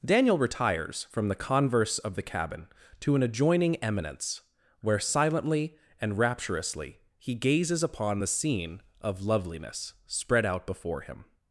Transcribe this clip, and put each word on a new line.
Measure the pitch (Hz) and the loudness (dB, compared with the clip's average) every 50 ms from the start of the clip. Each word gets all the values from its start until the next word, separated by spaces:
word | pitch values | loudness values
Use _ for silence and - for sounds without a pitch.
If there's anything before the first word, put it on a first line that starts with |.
| - | 2
Daniel | 156 196 240 269 247 196 156 | 4 4 6 6 6 6 4
retires | 127 117 - - 127 107 90 80 78 - - - - | 2 0 2 0 2 2 2 0 -2 -6 -8 -10 -12
from | - - 117 107 | -6 -2 0 0
the | 101 95 | 0 0
converse | - - - 131 139 139 131 123 117 110 - - - | -2 -2 2 2 4 4 4 4 4 2 2 0 -4
of | - 110 90 | -4 -4 -6
the | - - | -6 -8
cabin | - - 92 82 76 - 76 82 - - - - - - - | -4 -4 -4 -4 -4 -6 -12 -14 -18 -20 -20 -20 -20 -18 -4
to | - 147 143 | 0 2 4
an | 135 | 4
adjoining | 131 117 110 113 143 160 175 175 175 170 165 | 2 0 2 2 4 4 4 4 4 2 0
eminence, | - - 113 104 98 80 76 67 - - - - - _ _ _ _ _ _ _ _ | 0 -2 -2 -2 -2 -2 -6 -8 -8 -8 -8 -8 -10 _ _ _ _ _ _ _ _
where | - 110 107 101 | 0 0 0 0
silently | - - - 147 151 156 156 165 - 151 160 151 151 160 - _ _ _ _ _ | 0 0 2 2 2 2 2 0 0 0 0 0 0 -4 -8 _ _ _ _ _
and | 117 107 101 | -4 -2 2
rapturously | 98 117 120 123 - - - 92 80 - - - 80 73 67 - _ _ _ _ _ | 2 2 0 0 -4 -4 -4 -4 -2 -2 -4 -6 -8 -10 -10 -14 _ _ _ _ _
he | - - 123 | -8 -8 -6
gazes | 110 117 131 147 165 175 160 175 160 | 0 2 2 2 2 2 0 0 0
upon | 165 156 - - 110 104 104 101 | -2 -2 -2 -2 -2 -2 0 0
the | 98 | -2
scene | - - - - 156 131 95 85 82 85 101 - _ _ _ | -2 -2 -2 -2 -2 -2 -2 -4 -6 -10 -14 -16 _ _ _
of | - 104 95 92 | -6 -6 -4 -2
loveliness | 98 104 110 107 90 87 82 80 76 - - - - - - _ _ | 0 0 0 0 0 -4 -8 -10 -10 -12 -10 -12 -12 -12 -14 _ _
spread | - - - - - 123 117 110 | -8 -8 -8 -2 2 2 2 4
out | 98 92 92 - | 2 -2 -2 -4
before | - 90 - - 85 82 69 | -6 -8 -6 -4 -6 -6 -6
him. | - - 62 - - _ _ _ _ _ | -8 -12 -14 -16 -16 _ _ _ _ _